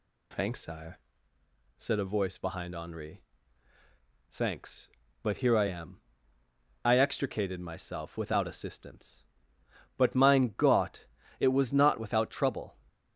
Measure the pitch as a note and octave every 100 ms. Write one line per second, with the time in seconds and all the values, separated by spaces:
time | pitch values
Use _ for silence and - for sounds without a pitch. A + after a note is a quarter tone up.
0 | _ _ _ - G2+ B2+ - D#2+ D#2+ -
1 | _ _ _ _ _ _ _ _ - G#2+
2 | F#2+ G#2 F#2+ - F#2 F2 F2 F2 E2+ E2
3 | D2+ G2+ _ _ _ _ _ _ _ _
4 | _ _ _ - A2+ D#2+ - - - _
5 | _ _ A2 G2 B2 A2+ G2+ F2 F2 F#2+
6 | _ _ _ _ _ _ _ _ A#2+ B2
7 | C#3 - C#3 - G2 F2+ F2 E2 - F2
8 | D#2 - G#2 G#2 F#2 - F#2+ - D#2 -
9 | - - _ _ _ _ _ - _ -
10 | B2 B2+ C#3 C3+ B2 - C#3+ A2 F#2 -
11 | - _ _ - C3 C3+ B2+ C#3 D3 -
12 | G#2+ A2 A2 - C3+ F#2+ C2 _ _ _
13 | _